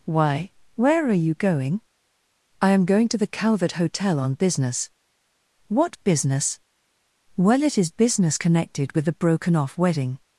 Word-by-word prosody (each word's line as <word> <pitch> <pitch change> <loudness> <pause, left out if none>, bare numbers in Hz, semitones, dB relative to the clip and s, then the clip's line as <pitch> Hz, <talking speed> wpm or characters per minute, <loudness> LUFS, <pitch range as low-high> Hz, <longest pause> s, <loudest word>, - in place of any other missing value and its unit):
"Why, 160 +1 0 0.2
where 300 +7 +3
are 225 - +2
you 160 -4 +1
going?" 170 0 -1 0.8
"I 195 0 +5
am 195 -1 +4
going 205 +5 +3
to 235 - -1
the 210 -2 -1
Calvert 210 -2 -1
Hotel 175 0 -1
on 135 0 -2
business." 140 - -1 0.8
"What 315 +11 0
business?" 145 -6 0 0.8
"Well, 220 +9 +4
it 295 -5 0
is 180 -6 +1
business 210 -7 +2
connected 165 -5 -1
with 160 -3 -1
the 170 - 0
broken 165 +2 +1
off 140 -3 -2
wedding." 140 -8 -1
175 Hz, 150 wpm, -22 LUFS, 150-205 Hz, 0.8 s, I